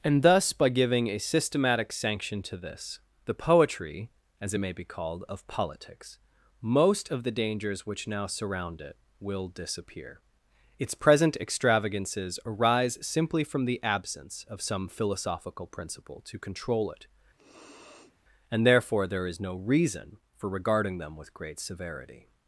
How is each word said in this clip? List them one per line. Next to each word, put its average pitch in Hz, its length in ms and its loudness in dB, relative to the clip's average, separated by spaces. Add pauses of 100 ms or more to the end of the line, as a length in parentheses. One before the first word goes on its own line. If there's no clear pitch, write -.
And 147 200 4
thus 185 280 8
by 139 180 4
giving 123 380 4
a 104 120 -4
systematic 127 720 0
sanction 107 520 -4
to - 140 -10
this - 420 -12 (260)
the - 100 -4
Poetry, 117 720 2 (320)
as 98 120 -4
it 107 40 0
may 98 160 0
be 87 140 -10
called, 85 420 -6
of - 180 -10
Politics, - 720 -8 (440)
most 147 480 2
of 127 140 -4
the 123 80 0
dangers 107 540 -2
which 104 220 -6
now 101 180 -4
surround 90 540 -6
it 73 160 -14 (240)
will 98 280 -4
disappear. 82 760 -12 (560)
Its - 160 -6
present 151 440 6
extravagances 101 1080 0
arise 117 560 2
simply 160 420 0
from 135 220 -2
the 123 160 0
absence 101 680 -4
of 98 140 -10
some 95 260 -4
philosophical 92 800 -4
principle 82 600 -14
to - 120 -14
control 104 540 -2
it, - 160 -18 (1400)
and 113 160 4
therefore 113 400 6
there 92 200 -2
is 85 120 -6
no 92 160 -4
reason 117 600 0 (180)
for 104 140 -6
regarding 98 480 2
them 80 180 -10
with 78 200 -16
great 78 240 -10
severity. 80 680 -10 (180)